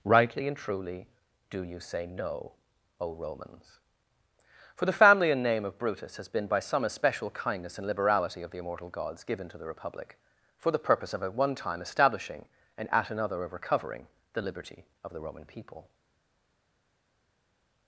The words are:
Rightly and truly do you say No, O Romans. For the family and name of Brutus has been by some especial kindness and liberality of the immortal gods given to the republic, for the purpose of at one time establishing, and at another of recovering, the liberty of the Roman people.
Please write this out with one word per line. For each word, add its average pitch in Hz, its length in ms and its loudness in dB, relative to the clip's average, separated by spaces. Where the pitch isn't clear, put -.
Rightly 117 440 6
and 143 100 -4
truly 95 480 -6
do 95 100 -4
you 87 180 -8
say 87 280 -6
No, 90 460 -6
O 85 140 -4
Romans. 78 640 -12
For - 120 0
the 180 60 0
family 202 360 10
and 131 140 2
name 113 200 2
of 95 140 -6
Brutus - 400 -4
has 98 100 -12
been 101 200 -2
by 101 120 2
some 131 240 -2
especial 117 460 0
kindness 92 480 -6
and 98 80 -8
liberality 98 560 2
of 85 80 -10
the 92 80 -12
immortal 87 320 -8
gods 80 340 -8
given 95 260 -6
to - 100 -16
the 80 80 -10
republic, - 500 -12
for - 140 2
the 151 80 0
purpose - 340 2
of 95 80 -4
at 95 140 -4
one 135 180 2
time 87 280 -4
establishing, 95 640 0
and 110 120 -6
at 110 200 2
another 101 320 -2
of 87 100 -8
recovering, 73 540 -2
the 113 80 -2
liberty 92 460 -8
of 87 100 -10
the 82 80 -8
Roman 78 240 -10
people. - 440 -16